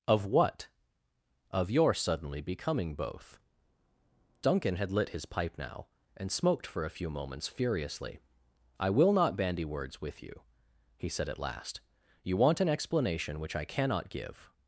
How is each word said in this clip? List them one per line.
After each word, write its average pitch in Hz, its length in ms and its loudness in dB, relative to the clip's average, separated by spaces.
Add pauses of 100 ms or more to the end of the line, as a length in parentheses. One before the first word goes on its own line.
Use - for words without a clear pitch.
"Of 107 180 6
what?" 135 420 2 (840)
"Of 92 200 0
your 139 220 6
suddenly 76 480 -2
becoming 90 540 -2
both!" - 440 -8 (1000)
Duncan 131 360 2
had 95 140 -2
lit 101 180 2
his 82 160 -8
pipe - 320 -4
now, 62 300 -10 (280)
and 95 160 -6
smoked - 340 0
for 82 200 -4
a 78 40 -4
few 82 200 -6
moments 71 380 -6
furiously. 78 720 -4 (600)
"I 95 100 2
will 151 240 6
not 170 220 4
bandy 90 300 0
words 71 360 -6
with 76 220 -8
you," - 200 -14 (540)
he 87 120 -6
said 76 200 -4
at 62 100 -8
last. 62 420 -8 (420)
"You 92 140 0
want 143 240 6
an 180 80 4
explanation 101 680 0
which 78 160 -6
I 82 100 -4
cannot 131 440 -2
give." - 420 -10 (180)